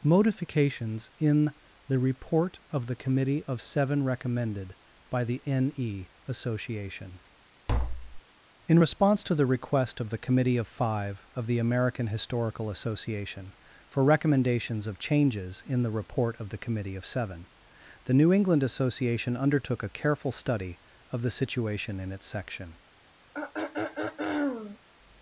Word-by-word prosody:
MODIFICATIONS 145 - +3
IN 150 -1 +4 0.4
THE 135 -1 +2
REPORT 160 +7 0
OF 135 -6 -2
THE 125 - -3
COMMITTEE 135 +4 0
OF 130 -4 -5
SEVEN 145 0 +1
RECOMMENDED 120 -7 -2 0.4
BY 125 -1 +1
THE 120 +2 -3
N 135 -1 +1
E 105 -8 -5 0.2
ASSOCIATION. 105 -6 -6 1.5
In 165 0 +8
response 200 +5 +6
to 180 - +1
the 145 -2 +4
request 130 -1 +1
of 110 - -5
the 115 - -4
Committee 125 0 +3
of 115 -4 -2
Five 100 -4 -3
of 125 -3 -5
the 120 0 +1
American 125 0 +1
Historical 110 0 -2
Association 100 -2 -4 0.3
for 135 - +1
recommendations 125 -7 +3
of 105 -4 -6
changes 115 -12 +1
in 125 -3 0
the 115 -2 0
report 115 +2 -2
of 105 - -8
the 110 - -8
Committee 100 -4 -5
of 95 - -10
Seven, 95 -8 -3 0.6
the 130 - -1
New 155 +7 +8
England 185 -7 +5
Association 125 -1 +1
undertook 135 -3 +1
a 105 - -5
careful 150 0 -1
study 95 -11 -3 0.3
of 125 -2 -4
the 125 -2 0
situation 110 -6 -2
in 95 0 -7
its 95 0 -7
section. 95 -4 -6
125 Hz, 135 wpm, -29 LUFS, 110-135 Hz, 1.5 s, In